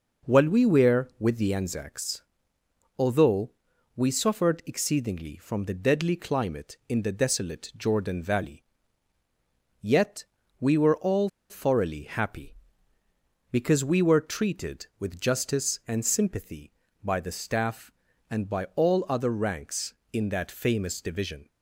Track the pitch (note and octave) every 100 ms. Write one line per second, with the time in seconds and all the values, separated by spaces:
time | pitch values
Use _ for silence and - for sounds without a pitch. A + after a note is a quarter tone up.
0 | _ _ - C3 D3+ A3 B3 D3 B2 B2
1 | B2+ _ A2 A#2 G2+ G2 F#2 D#2 C#2+ -
2 | - - _ _ _ _ _ _ _ -
3 | B2+ B2+ C#3+ G2 A2+ _ _ _ _ -
4 | C3 - A3 G#3+ E3+ E3 - - - D3
5 | A#2 F2 D#2+ D2+ - G#2+ G2 F#2 A2+ D3+
6 | E3+ E3+ - C#3 G#2 D2+ - - _ A#2+
7 | G2+ G2 C3 - F2+ D#2 - - A2 G#2+
8 | G2 F2+ E2 G2+ D#2 D2+ _ _ _ _
9 | _ _ _ _ _ _ _ _ G#2 D3
10 | G3+ - - _ _ _ B2+ D3+ D3+ -
11 | F#3 G3 G3+ _ _ - C3+ B2+ F2 D2+
12 | C#2+ - G#2+ - C#2 - _ _ _ _
13 | _ _ _ _ _ B2 - D3 C3+ F3+
14 | E3+ D#3 D#3 - G#3+ - D#2+ C#2+ - _
15 | G2 F2+ B2 B2+ - C#3 - - - A2+
16 | A2+ - G#3 G2 - D#2+ C#2+ _ _ _
17 | G2+ F#2 F2 - - A2 A2+ - - _
18 | _ _ _ A2 G2+ G2 F#2+ - E3 F#3
19 | - B2+ B2 A2 G#2+ E2 C#2 - - _
20 | _ A#2 G#2 F#2+ E2+ - B2 A2+ F2+ -
21 | G2 F2 F#2 D2+ C#2 _